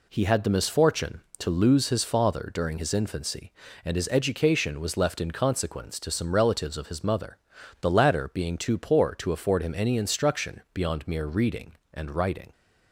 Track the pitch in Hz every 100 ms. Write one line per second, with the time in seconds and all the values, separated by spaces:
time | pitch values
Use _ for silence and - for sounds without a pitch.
0 | _ - 95 113 104 95 - - 160 -
1 | - - _ - - 85 110 139 - 117
2 | - 117 113 - - - 82 80 80 101
3 | 107 76 71 - - _ - - 82 87
4 | 87 135 135 110 156 160 - 73 82 -
5 | 90 - 85 - 131 - - - 57 -
6 | - - 85 92 117 - 76 76 73 82
7 | 98 110 - - _ - - - 90 95
8 | 139 82 69 90 85 85 - 113 - 156
9 | 82 - 92 80 - 92 82 82 113 120
10 | 101 - 147 - - - _ - 85 80
11 | - 80 76 87 117 - - _ _ -
12 | 76 76 92 - - _ _ _ _